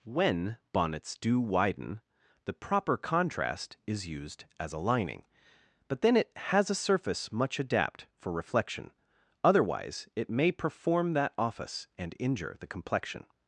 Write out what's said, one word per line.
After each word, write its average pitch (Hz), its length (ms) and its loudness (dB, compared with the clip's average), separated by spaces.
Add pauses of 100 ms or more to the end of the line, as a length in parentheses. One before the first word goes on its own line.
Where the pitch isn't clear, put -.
When 113 540 0 (160)
bonnets 80 420 0
do 120 240 2
widen, 92 600 0 (440)
the - 80 -6
proper 196 440 0
contrast 151 880 -2
is 101 220 -4
used 76 380 -10 (140)
as 80 140 -6
a 78 60 -6
lining; 87 460 0 (640)
but - 160 -2
then 240 140 6
it - 220 4
has 196 320 2
a 202 60 0
surface - 580 0
much 123 260 -2
adapt 123 460 0 (100)
for - 160 -6
reflection, - 600 -2 (520)
otherwise 90 720 2
it - 140 -2
may 139 240 2
perform 170 600 0
that 143 240 2
office, - 500 -4 (100)
and 85 200 -6
injure 120 440 -2
the - 60 -12
complexion. - 580 -4 (220)